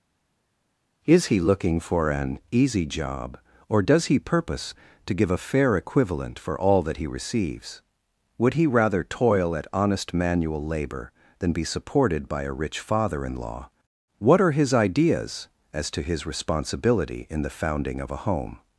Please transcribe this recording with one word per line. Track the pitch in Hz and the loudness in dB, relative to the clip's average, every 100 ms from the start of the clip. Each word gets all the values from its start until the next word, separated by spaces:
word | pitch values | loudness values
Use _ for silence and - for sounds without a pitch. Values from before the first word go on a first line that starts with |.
| _ _ _ _ _ _ _ _ _ _ | _ _ _ _ _ _ _ _ _ _
Is | - 175 - | 4 4 6
he | 104 | 2
looking | 85 95 92 82 | 4 2 2 0
for | - 87 78 | 0 0 2
an | 71 67 69 _ | 0 -2 -6 _
"easy | 117 135 107 78 | 2 2 0 -2
job," | 78 69 67 62 - _ _ _ | -4 -6 -6 -10 -14 _ _ _
or | 107 | 2
does | 92 160 - | 4 4 4
he | 143 | 0
purpose | - 170 - 69 - - - _ - | 2 -2 -2 -8 -8 -16 -20 _ -6
to | |
give | 87 95 | 0 2
a | 90 | 0
fair | - 131 135 95 | 0 2 4 2
equivalent | - 147 110 76 62 62 | 0 0 0 -2 -6 -10
for | - 78 | -8 0
all | 98 98 | 4 4
that | 80 73 | 2 -4
he | 78 | -6
receives? | 64 - 120 87 58 - - _ _ _ _ _ - | -6 -4 -2 -2 -6 -14 -20 _ _ _ _ _ 0
Would | 120 | 0
he | 139 160 | 2 2
rather | 117 110 92 | 4 2 0
toil | - - 120 101 85 80 | -4 0 2 2 0 -2
at | - | -4
honest | 95 101 98 - | 0 2 0 -2
manual | 85 87 87 80 78 | 0 2 2 0 -2
labor | 76 80 69 65 60 _ _ _ | -4 -4 -4 -8 -12 _ _ _
than | 90 | -2
be | 82 | 0
supported | 78 - - 143 123 78 67 | -2 -6 -2 2 2 0 -4
by | 71 | -6
a | 69 | -6
rich | 67 76 - | -4 -6 -6
father | - 107 107 78 | -4 -2 0 -2
in | 65 64 | -6 -6
law? | 57 60 - _ _ _ _ _ | -8 -10 -16 _ _ _ _ _
What | 104 185 | 4 6
are | 185 | 4
his | 143 139 | 2 2
ideas | 123 104 90 165 82 55 - - _ _ | 4 2 2 2 0 -4 -12 -16 _ _
as | 76 76 | -8 -6
to | - | -6
his | 73 80 78 | -4 -4 -4
responsibility | 73 - 80 69 71 110 98 67 60 58 | -8 -4 -2 -4 -2 0 0 -2 -8 -6
in | 78 | -4
the | 73 - | -4 -4
founding | 80 76 65 65 | -4 -2 -4 -6
of | 67 | -8
a | 69 - | -6 -4
home? | 82 57 60 _ | -4 -6 -14 _